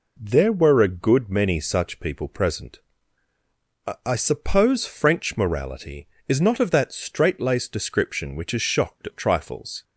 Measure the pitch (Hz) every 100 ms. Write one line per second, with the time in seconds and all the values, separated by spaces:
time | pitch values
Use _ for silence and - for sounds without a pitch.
0 | _ _ 104 123 208 196 160 135 101 90
1 | 113 127 107 98 98 82 - 92 87 -
2 | 82 71 73 - 92 - - - _ _
3 | _ _ _ _ _ _ _ _ - -
4 | 123 120 - 147 - 196 226 262 - -
5 | 151 165 - - 92 76 67 67 - 71
6 | - _ - 135 190 240 214 156 131 -
7 | - - 165 - 127 127 - 107 - -
8 | - - 69 69 - 117 - - - _
9 | - - 107 85 - 58 - - _